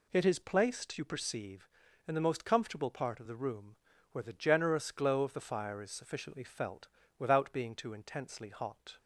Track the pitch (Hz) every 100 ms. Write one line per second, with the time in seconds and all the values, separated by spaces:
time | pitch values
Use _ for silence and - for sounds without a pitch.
0 | _ 185 185 175 - 190 240 247 - -
1 | 147 151 - 113 101 95 _ _ _ _
2 | - 160 165 160 - 233 220 156 135 -
3 | 127 107 113 113 135 110 101 110 _ _
4 | _ - - 92 156 160 165 156 - -
5 | 139 135 139 131 - 113 104 104 101 -
6 | - 143 - 139 123 - 113 95 - _
7 | _ _ 127 135 139 139 117 113 120 107
8 | - 151 131 - 107 104 113 - - -